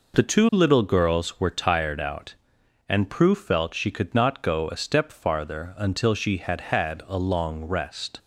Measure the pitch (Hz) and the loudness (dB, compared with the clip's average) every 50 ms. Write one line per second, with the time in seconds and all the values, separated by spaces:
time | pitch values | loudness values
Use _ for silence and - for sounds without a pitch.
0 | _ _ - - 117 - - 208 220 226 220 190 170 147 143 127 104 92 101 92 | _ _ 2 2 2 4 4 4 4 4 6 4 6 6 6 4 4 4 2 4
1 | 85 82 85 85 82 - - _ 92 87 - - - 92 87 82 80 76 73 76 | 4 4 2 0 -2 -4 -4 _ -2 -2 -2 0 0 0 0 2 0 -2 -4 -4
2 | 76 71 73 - - - - _ _ _ _ _ _ _ _ _ _ - 98 101 | -6 -6 -8 -10 -14 -18 -20 _ _ _ _ _ _ _ _ _ _ -2 0 0
3 | 98 - - - 165 180 202 - - - 92 80 82 85 - - - 107 - - | 0 -2 0 2 2 2 2 0 -2 -2 0 0 0 -4 -6 -6 -6 -6 -4 -4
4 | 101 - - 117 120 135 - - - - 80 80 80 78 80 - - - - 147 | -6 0 0 2 2 2 -2 -2 -4 -2 -2 -2 -2 -4 -6 -8 -6 0 0 0
5 | 151 - - - - 87 78 78 76 76 78 78 82 87 92 - 104 98 92 - | 0 -2 -12 -4 -2 -2 -2 -2 -4 -6 -8 -10 -10 -10 -8 -4 -2 -2 -2 2
6 | - 113 107 - - 107 98 90 - - 87 82 - - - 110 87 78 80 80 | 0 0 0 0 -2 -2 -2 -2 -4 -6 -6 -6 -4 -4 -2 -2 -2 -2 -6 -10
7 | - - 98 95 90 95 90 85 82 80 80 78 78 76 90 87 76 71 - - | -10 -6 -4 -2 0 0 0 0 -2 -4 -6 -8 -6 -4 -4 -4 -4 -6 -10 -12
8 | - - - - _ | -12 -12 -12 -14 _